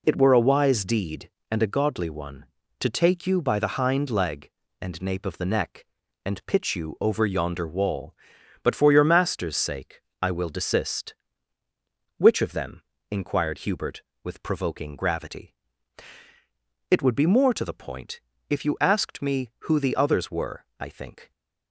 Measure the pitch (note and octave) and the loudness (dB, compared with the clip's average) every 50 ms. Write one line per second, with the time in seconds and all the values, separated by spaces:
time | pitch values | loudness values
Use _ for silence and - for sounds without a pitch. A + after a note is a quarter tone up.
0 | _ D#3 - - C3+ C3+ C3 B2 A2+ C3 C#3 C#3+ C#3+ C#3 C3 G#2+ F#2+ F2+ A#2 A2 | _ 0 4 4 6 6 6 6 6 4 4 4 4 2 2 0 0 -2 -2 -2
1 | F#2+ D#2+ D2+ C#2+ - _ _ _ _ _ A2+ G#2+ A2 G2+ G#2 C#3 C#3+ D3 B2+ - | -2 -4 -6 -10 -10 _ _ _ _ _ 0 0 0 0 0 0 0 0 0 -2
2 | F2 E2 D2+ D2+ D2 C#2+ C#2 C2 C#2+ _ _ _ _ _ _ _ - A#2+ - - | -6 -4 -4 -8 -10 -10 -12 -14 -18 _ _ _ _ _ _ _ -4 -2 0 2
3 | E3+ F3 F#3 F3 - F#3 F#3+ F3+ C#3+ C3 G#2+ G#2 G2+ G2 - - B2+ B2+ C3+ C#3 | 2 2 2 0 -2 -2 -2 0 2 0 0 0 0 -2 -2 -2 0 0 0 0
4 | C#3+ B2+ A#2 G2+ F#2 E2 D2+ D2 - _ _ _ _ _ _ _ F#2 F#2 E2+ E2+ | -2 0 0 0 0 -2 -4 -8 -14 _ _ _ _ _ _ _ -8 -8 -6 -6
5 | F2+ F#2+ F#2+ F#2 - F#2+ F2 - F2+ F2+ G#2+ G#2+ F2+ - _ - _ _ _ _ | -4 -4 -4 -4 -4 -6 -6 -4 -2 0 0 -2 -2 -4 _ -20 _ _ _ _
6 | _ _ _ _ _ G2 G2+ - _ - - F#3+ - - - F2 D#2+ D#2+ - _ | _ _ _ _ _ -6 -6 -6 _ -2 -2 0 0 -2 -4 -4 -6 -6 -6 _
7 | - G#2+ G2+ G#2 A2 G#2 F#2 F#2 E2+ F2 F2 E2 E2+ D#2+ D#2 F#2 G2+ F#2+ D#2 C2+ | -2 -2 2 2 0 0 2 0 0 0 -2 -4 -6 -4 -2 -2 0 0 -2 -4
8 | C2+ D#2+ _ _ _ - - _ _ _ - _ _ A#2+ - - D3 D3 C#3+ D3 | -8 -12 _ _ _ -20 -20 _ _ _ -20 _ _ -2 2 4 6 8 8 8
9 | D3 D#3 E3+ F3+ F3+ F3 - - F#2+ E2 D2+ - - - D2 C#2 - _ - _ | 6 6 4 4 2 0 -4 -6 -6 -6 -4 -4 -4 -4 -6 -8 -10 _ -20 _
10 | _ _ _ _ - F#2 F2+ E2+ F2 E2 D#2 F#2 - - - F#2+ D2+ - - - | _ _ _ _ -2 -2 0 -2 -4 -4 -4 -6 -4 0 0 0 0 -2 -8 -8
11 | - - - _ _ _ _ _ _ _ _ _ _ _ _ _ _ _ _ _ | -10 -12 -18 _ _ _ _ _ _ _ _ _ _ _ _ _ _ _ _ _
12 | _ _ _ _ E3+ A3+ A3+ - A2 E2 - E2 C#2 C2 - - _ _ _ _ | _ _ _ _ 6 6 6 6 -4 -4 -4 -6 -6 -6 -12 -18 _ _ _ _
13 | _ _ G#2+ G2+ F#2 - - F#2 E2+ D#2+ D#2 - - G#2 F#2 - - D2 - - | _ _ -6 -6 -4 -2 -2 0 0 0 -4 -6 -4 -6 -4 -4 -4 -8 -8 -10
14 | _ _ _ _ _ F2+ - - - - G2 - F#2 E2+ D#2+ - D#2 D2 D2 - | _ _ _ _ _ -10 -10 -10 -6 -8 -4 -2 -4 -4 -4 -6 -10 -10 -8 -4
15 | F#2+ F2+ E2+ E2 - D#2+ - - - _ _ _ _ _ _ _ _ _ _ - | -2 -2 -2 -2 -6 -12 -14 -14 -16 _ _ _ _ _ _ _ _ _ _ -20
16 | - - - - - - _ _ _ _ _ _ _ _ _ _ _ _ - - | -20 -20 -20 -20 -20 -20 _ _ _ _ _ _ _ _ _ _ _ _ 0 4
17 | C#3+ C3 A2+ B2 D3 E3 G3 B3+ C#4 C4 A#3+ - G2+ E2+ D#2+ - - - C2 C2 | 4 2 2 4 2 4 4 4 4 2 0 0 -4 -6 -6 -10 -10 -10 -10 -10
18 | B1 - - - _ _ _ _ _ _ C#3+ C3+ - D3+ C#3 - C#3+ E3+ G3+ G#3 | -10 -14 -16 -18 _ _ _ _ _ _ -4 -2 -2 -4 0 0 2 2 2 0
19 | - - _ - D3 C#3 C#3 C3+ B2+ A#2 _ _ - - D#3 D3+ C3+ C3 - - | -2 -8 _ -6 -4 -2 -2 -2 -4 -6 _ _ -2 0 0 2 2 0 0 0
20 | A#2+ A#2 A#2 F#2 - - E2 E2 D2+ A1+ - - _ _ _ _ - C#2+ - - | 2 2 2 0 -2 -4 -6 -6 -4 -6 -8 -14 _ _ _ _ -12 -12 -10 -12
21 | C#2 B1 - - - _ _ _ _ _ _ _ _ _ | -14 -14 -14 -20 -20 _ _ _ _ _ _ _ _ _